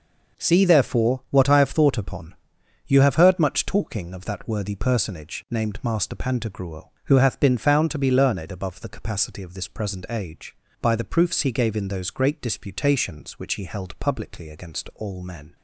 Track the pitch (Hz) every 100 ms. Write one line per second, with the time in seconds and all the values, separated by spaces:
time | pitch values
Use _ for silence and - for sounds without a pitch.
0 | _ _ _ _ - 180 185 156 - 120
1 | 113 131 _ 135 135 143 135 - 147 113
2 | 95 87 82 - _ _ _ _ - 135
3 | 139 156 180 185 151 - - 208 - 107
4 | 85 92 104 104 - 107 98 101 131 123
5 | - 82 76 - _ 117 107 101 120 110
6 | - 101 127 127 110 - 90 80 - _
7 | - 135 131 - 139 123 147 147 160 143
8 | 135 127 135 98 80 87 95 - 98 -
9 | 110 101 - 104 90 92 - - 104 95
10 | - 113 90 78 - _ _ _ 117 113
11 | 92 - 175 - 139 120 117 104 98 98
12 | 90 - 131 156 120 - 101 - 143 139
13 | - 76 67 - 90 - 90 104 92 -
14 | - 131 95 - 80 78 87 78 - _
15 | 104 92 90 82 76 _